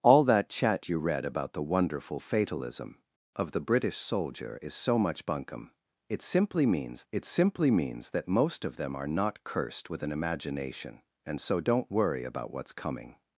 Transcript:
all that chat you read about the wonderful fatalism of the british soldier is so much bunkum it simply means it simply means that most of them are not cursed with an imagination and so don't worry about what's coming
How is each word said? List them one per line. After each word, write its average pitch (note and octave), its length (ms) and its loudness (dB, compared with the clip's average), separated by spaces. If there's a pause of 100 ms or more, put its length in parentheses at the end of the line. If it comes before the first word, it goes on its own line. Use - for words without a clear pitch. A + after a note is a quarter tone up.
all C#3 200 10
that A2 260 6
chat - 400 0
you E2+ 80 2
read D2+ 280 0
about C#2 280 -4
the - 80 -4
wonderful D2+ 580 0
fatalism C2 800 -4 (380)
of E2+ 160 -4
the F2+ 100 -2
british A2+ 360 0
soldier C2+ 600 -6
is D2 140 -8
so - 240 0
much F#2 300 0
bunkum C2 460 -6 (380)
it A2 120 -4
simply F3+ 440 2
means C2+ 460 0
it G#2 120 -4
simply F3 460 2
means C2 400 2
that - 180 -2
most B2+ 380 2
of D#2+ 120 -6
them C#2 180 -4
are C#2 120 -6
not G2 380 -2
cursed - 460 -6
with D#2 120 -6
an D2+ 80 -4
imagination C#2 920 -4 (240)
and D2+ 120 -6
so F#2 220 -2
don't A#2+ 300 0
worry E2+ 340 0
about B1 280 -8
what's C2 200 -10
coming A#1+ 440 -8 (220)